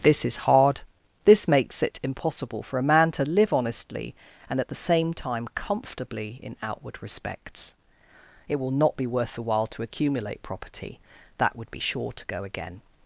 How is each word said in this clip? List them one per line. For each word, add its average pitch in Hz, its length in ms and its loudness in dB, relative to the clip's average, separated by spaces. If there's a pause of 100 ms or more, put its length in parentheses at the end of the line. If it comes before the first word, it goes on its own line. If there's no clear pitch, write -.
This 151 240 6
is 120 120 4
hard. 135 440 4 (440)
This 208 220 8
makes 139 360 4
it - 180 -4
impossible 131 640 -4
for - 160 -4
a 127 40 0
man 160 280 4
to 151 120 -2
live 185 300 2
honestly 117 640 0 (340)
and 131 100 -2
at 127 120 -4
the 139 60 -8
same 165 380 4
time 117 420 -8
comfortably 113 880 -8
in 117 200 -10
outward - 400 -10
respects. - 720 -4 (720)
It 147 100 -2
will 131 140 -4
not 147 240 2
be 131 120 -4
worth 120 280 -4
the 117 60 -10
while 110 280 0
to - 140 -10
accumulate 120 600 -4
property; - 580 -12 (380)
that 117 180 0
would 113 140 -14
be - 80 -14
sure 117 340 -6
to - 140 -12
go 95 160 -8
again. 92 380 -12 (240)